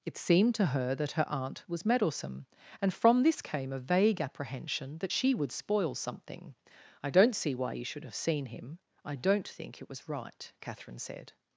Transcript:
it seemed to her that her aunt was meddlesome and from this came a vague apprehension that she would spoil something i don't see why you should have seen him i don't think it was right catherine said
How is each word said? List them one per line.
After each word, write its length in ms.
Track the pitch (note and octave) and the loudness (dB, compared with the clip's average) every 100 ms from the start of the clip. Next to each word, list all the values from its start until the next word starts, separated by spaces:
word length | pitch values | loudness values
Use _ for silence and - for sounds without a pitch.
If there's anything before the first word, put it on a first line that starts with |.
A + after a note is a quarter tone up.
it 120 | - - | -10 -10
seemed 380 | - F3 A3+ | 4 6 6
to 120 | A3+ F3 | 2 2
her 280 | C3+ B2+ | 2 0
that 160 | C3+ C#3+ | -2 -2
her 120 | - - | 0 0
aunt 360 | C#3+ C3 - - | -2 -4 -8 -8
was 180 | E3+ | -4
meddlesome 640 | G#3+ B3 F3+ - - C3 C#3 _ - - | 0 2 2 -2 -8 -10 -14 _ -20 -2
and 120 | F#3+ | -2
from 300 | - A3+ B3 | 6 6 8
this 180 | C#4+ D#4 | 4 2
came 320 | - C#3+ C3+ | -4 -4 -4
a 60 | C3+ | -6
vague 440 | B2+ F3+ G#3+ G3 | 2 4 4 4
apprehension 760 | C#3 - B2 B2+ - - C3+ D#3+ | -4 -4 -6 -6 -6 -6 -6 -6
that 120 | F#3 | -4
she 220 | - C4 | 0 2
would 180 | A#3 C#3+ | 2 0
spoil 440 | - - G#3 E3 B2 | -4 -2 0 0 -2
something 580 | - - - - - - _ - - - | -6 -8 -12 -12 -12 -18 _ -20 -20 -8
i 80 | C#3+ | 4
don't 260 | D#3 A#3 A3 | 6 6 4
see 200 | D#3+ B2+ | -2 0
why 180 | B2 | -2
you 100 | B2 | -4
should 200 | A#2+ D3 | -8 -8
have 120 | A#2+ - | -10 -4
seen 320 | - D3+ C3 | -2 0 -4
him 320 | A#2 B2+ E3 _ _ | -8 -12 -14 _ _
i 120 | - C#3 | -8 -2
don't 320 | F#3 G3+ - | 2 2 0
think 340 | - - - | -10 -12 -10
it 80 | - | -12
was 180 | C3 - | -12 -8
right 440 | C#3+ A2 _ - _ | -8 -8 _ -18 _
catherine 400 | - A2 - A#2+ | -10 -10 -12 -12
said 340 | - - - _ _ | -10 -10 -12 _ _